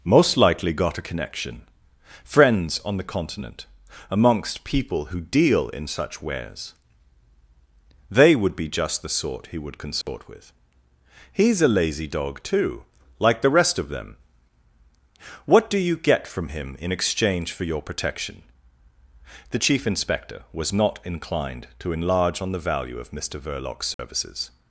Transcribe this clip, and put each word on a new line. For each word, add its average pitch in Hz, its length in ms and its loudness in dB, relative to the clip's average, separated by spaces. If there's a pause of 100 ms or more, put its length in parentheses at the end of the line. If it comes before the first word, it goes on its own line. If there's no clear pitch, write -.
"Most 127 320 6
likely 87 380 4
got 85 240 0
a - 40 -6
connection, 67 600 -8 (640)
friends 113 580 4
on 101 140 -4
the 92 60 -6
Continent, - 640 -8 (420)
amongst 110 540 2
people 90 420 -2
who 87 160 -6
deal 95 480 2
in 73 160 -8
such - 380 -8
wares. 62 500 -10 (1400)
They 147 260 8
would 98 200 0
be 80 120 -6
just - 360 -4
the 78 60 -10
sort - 380 -6
he 85 120 -8
would 73 180 -10
consort - 500 -10
with. - 260 -20 (800)
He's 208 300 4
a 156 60 6
lazy 80 400 2
dog, 71 340 -6
too, 107 420 -2 (360)
like 113 240 4
the 139 100 4
rest 165 240 4
of 73 120 -4
them." 55 280 -10 (1300)
"What 220 240 6
do 202 80 0
you 175 180 2
get - 300 2
from 82 240 -6
him 67 300 -8
in 87 120 -4
exchange 90 600 -2
for - 120 -8
your 78 200 -4
protection?" - 580 -8 (1120)
The 120 80 -2
Chief 135 260 0
Inspector - 680 -4
was 80 220 -6
not 104 300 2
inclined 76 640 -6 (100)
to 87 160 -4
enlarge 87 480 0
on 95 120 -4
the 85 120 -6
value 65 320 -4
of 62 160 -12
Mister 73 260 -8
Verloc's 67 460 -8
services. - 640 -8 (220)